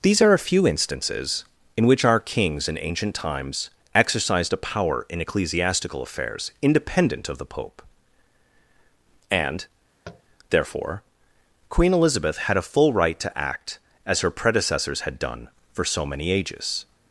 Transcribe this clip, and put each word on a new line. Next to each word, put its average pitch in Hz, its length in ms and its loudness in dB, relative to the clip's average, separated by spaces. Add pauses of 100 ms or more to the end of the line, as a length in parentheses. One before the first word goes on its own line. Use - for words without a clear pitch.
These 208 180 4
are 214 120 8
a 175 60 4
few 185 280 2
instances 69 760 -4 (320)
in 113 80 4
which 127 180 6
our 113 160 6
kings 80 480 -2
in 78 140 -4
ancient 85 320 -4
times 69 560 -6 (240)
exercised 104 580 2
a - 60 0
power 80 520 -2
in 85 120 -6
ecclesiastical 87 840 -2
affairs 60 500 -8 (100)
independent 151 640 2
of 69 100 -6
the 73 60 -10
pope; - 380 -12 (1500)
and, 85 360 -2 (840)
therefore, 82 520 0 (680)
Queen 180 240 4
Elizabeth 127 420 0
had 98 200 -2
a - 60 0
full 143 300 4
right 82 260 2
to - 200 -6
act - 400 -8 (260)
as 95 160 0
her 92 80 0
predecessors 82 720 0
had 67 180 -8
done 60 300 -6 (240)
for 87 120 -4
so 80 200 -2
many 71 260 -4
ages. - 540 -4 (260)